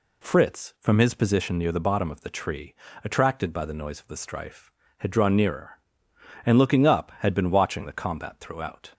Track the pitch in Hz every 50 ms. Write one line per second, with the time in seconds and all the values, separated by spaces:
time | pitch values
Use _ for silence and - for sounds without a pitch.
0 | _ _ _ _ - - - 180 127 - - - - - _ _ - - 107 107
1 | 120 123 - - 117 98 101 95 - - 87 87 85 85 82 85 82 98 98 101
2 | 95 82 76 - _ - - - - - 78 67 71 - _ _ - - - -
3 | - - - - 131 135 131 _ - 85 80 87 78 76 76 78 76 73 73 -
4 | _ _ 76 - - - - 73 76 - - - _ _ _ _ _ _ _ _
5 | - 95 - 113 104 98 98 104 104 95 73 67 - - - _ _ _ _ _
6 | _ _ _ _ - - - - - 123 117 123 135 131 - 131 139 156 131 82
7 | - - - - - 104 90 98 92 87 90 98 95 - - - 82 73 - -
8 | - 95 82 76 78 67 - _ - - - 82 80 76 - _ - - _